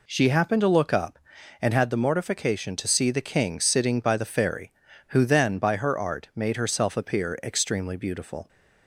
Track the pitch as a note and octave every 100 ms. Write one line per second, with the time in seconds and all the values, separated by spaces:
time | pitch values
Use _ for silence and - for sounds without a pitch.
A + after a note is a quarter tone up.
0 | - - C3 D3+ E3+ A3+ G3+ E3+ D3 G#2+
1 | D#2+ _ _ - - - A#2+ B2 B2 A#2+
2 | B2+ E3 F3 G3 C3 G#2 - F#2 - -
3 | B2+ C3 - D#3 G2+ D#2+ - C3+ B2 A#2+
4 | A#2 A2 A2 - G2 - F#2+ _ _ -
5 | _ C3 B2 D3 A#2+ F#2+ G#2+ G#2 C#3+ -
6 | F#2 D2 - A2+ A2 A#2 A2+ - G#2 -
7 | - A2 F2 - - - - G2 F#2 F#2
8 | G2+ F2 - D#2 - _ _ _